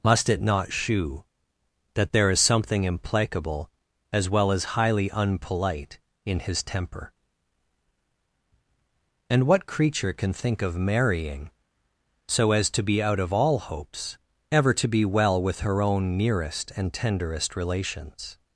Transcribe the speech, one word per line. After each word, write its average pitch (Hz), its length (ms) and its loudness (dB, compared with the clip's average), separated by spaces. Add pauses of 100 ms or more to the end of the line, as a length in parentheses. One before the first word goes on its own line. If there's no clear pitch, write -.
Must 113 260 4
it 98 120 2
not 98 300 0
shew, 85 540 -2 (680)
that 104 180 0
there 104 180 4
is 92 100 2
something 107 440 2
implacable, 87 840 -2 (420)
as 98 180 0
well 101 220 2
as 95 240 -2
highly 110 340 2
unpolite 95 920 -4 (260)
in 92 140 -2
his - 240 -4
temper? - 500 -8 (2250)
And 127 180 4
what 185 180 4
creature 147 460 0
can 95 220 -2
think 117 280 -2
of 90 140 -2
marrying 87 760 0 (760)
so 110 240 2
as 107 200 2
to 113 120 -2
be 104 180 2
out 104 180 0
of 90 120 -2
all 127 280 2
hopes - 580 -10 (340)
ever 139 220 4
to - 140 0
be 110 180 2
well 98 360 4
with 92 200 -2
her 101 200 0
own 98 360 2
nearest 95 580 -2
and 92 160 -2
tenderest 87 640 -4
relations? 90 840 -6 (180)